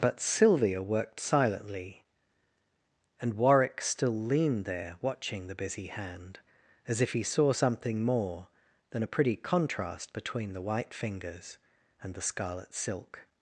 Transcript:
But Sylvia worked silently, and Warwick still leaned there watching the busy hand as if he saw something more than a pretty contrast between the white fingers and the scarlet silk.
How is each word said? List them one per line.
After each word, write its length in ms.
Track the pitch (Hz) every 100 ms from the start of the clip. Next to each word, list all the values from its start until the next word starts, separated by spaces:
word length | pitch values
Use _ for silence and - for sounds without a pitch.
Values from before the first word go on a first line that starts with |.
But 180 | 123 -
Sylvia 640 | - - 220 165 107 92
worked 380 | 95 107 113 -
silently, 840 | - 147 123 95 104 98 92 - _ _ _ _ _ _ _ _ _ _ _ _
and 140 | 120
Warwick 460 | 104 123 139 127 -
still 280 | - - 131
leaned 560 | 110 113 147 160 113
there 300 | 95 90 87 87
watching 460 | 127 131 - 104
the 80 | 92
busy 340 | 95 95 - 95
hand 520 | - 95 90 92 95 _ _ _ _ -
as 140 | 113
if 120 | 123
he 80 | 120
saw 320 | 104 - 147
something 520 | 127 131 113 123 110
more 440 | 117 123 98 85 92 _ _ _ _
than 120 | 120
a 40 | 110
pretty 280 | - 135 107
contrast 760 | - 180 156 - 90 87 -
between 400 | - - 120 104
the 80 | 92
white 320 | 95 110 -
fingers 640 | - 113 98 90 85 - - _ _ _ _
and 120 | 95
the 80 | 92
scarlet 540 | - - 95 90 - -
silk. 520 | - 95 - - - _